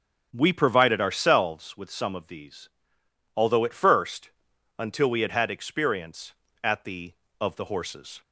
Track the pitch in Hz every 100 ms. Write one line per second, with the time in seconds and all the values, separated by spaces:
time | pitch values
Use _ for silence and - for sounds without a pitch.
0 | _ _ _ 117 170 175 139 120 127 104
1 | 98 - 170 139 87 80 - - 95 -
2 | 110 95 80 80 71 - - _ _ _
3 | _ _ _ - 110 117 117 - 190 117
4 | 85 - - _ _ _ _ - 113 -
5 | 135 117 107 120 110 101 - - 147 98
6 | 82 - - _ _ _ 113 107 - 90
7 | 87 _ _ _ 101 - 101 98 82 -
8 | 69 - _